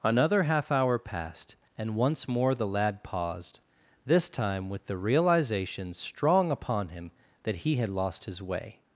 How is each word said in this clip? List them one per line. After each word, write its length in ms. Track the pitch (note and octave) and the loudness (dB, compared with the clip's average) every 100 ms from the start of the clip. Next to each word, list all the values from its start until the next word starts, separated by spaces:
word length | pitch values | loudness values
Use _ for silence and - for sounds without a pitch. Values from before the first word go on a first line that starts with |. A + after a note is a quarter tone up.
Another 400 | A2+ A#2 D#3 G3+ | 4 4 4 4
half 280 | D#3 D#3 - | 4 0 2
hour 260 | C3+ C3 B2 | 2 2 0
passed 600 | - F2+ D#2+ - - - _ - | -2 -6 -6 -10 -18 -20 _ -6
and 180 | A2 | -4
once 320 | A2 B2+ D#3+ - | 2 2 0 -2
more 280 | B2 C3 | 0 2
the 100 | B2+ | 2
lad 380 | G#2 G2+ G#2 G2 | 0 2 0 0
paused, 560 | - F#2 E2+ F2 F2+ - _ _ _ _ | -6 -4 -2 -4 -10 -16 _ _ _ _
this 260 | A#2+ F3 - | 2 2 2
time 380 | - G#2 F#2+ F#2+ | -2 0 0 -4
with 200 | G2 - | -6 -6
the 100 | F#2 | -2
realization 960 | G2+ C#3 F3 E3+ C3 G2+ F#2 - F#2 | 2 2 4 2 2 -2 -2 -6 -8
strong 560 | F2 - - D3 F#3 F3 | -8 -12 -2 2 4 2
upon 380 | C#3+ - G#2+ F2+ | -2 -2 -2 -2
him 240 | F2 E2+ _ _ _ | -8 -12 _ _ _
that 140 | - F#2 | -4 -2
he 180 | D3+ | 0
had 140 | C3+ A2+ | 0 0
lost 360 | F#2+ F#2+ - | 0 -2 -2
his 160 | - F2+ | -10 -8
way. 400 | F#2 F2+ F2 - _ | -4 -6 -6 -18 _